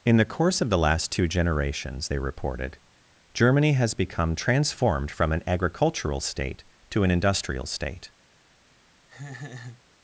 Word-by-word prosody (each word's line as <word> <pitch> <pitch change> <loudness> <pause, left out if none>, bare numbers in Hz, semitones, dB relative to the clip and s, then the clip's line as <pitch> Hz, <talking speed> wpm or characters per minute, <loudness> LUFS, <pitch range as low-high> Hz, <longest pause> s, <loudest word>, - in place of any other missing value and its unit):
"In 115 -1 +6
the 110 - +6
course 180 - +1
of 120 - 0
the 90 - +4
last 80 +1 +2
two 90 - +1
generations," 80 -3 -2
they 70 -2 -3
reported, 65 -1 -6 0.6
"Germany 145 +5 +5
has 120 -5 +2
become 85 -5 -2
transformed 120 - +1
from 80 -2 0
an 80 - -2
agricultural 90 - -1
State 65 -1 -5 0.3
to 105 - +1
an 90 - +3
industrial 90 -8 0
State. - - -7
90 Hz, 130 wpm, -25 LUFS, 75-115 Hz, 0.6 s, In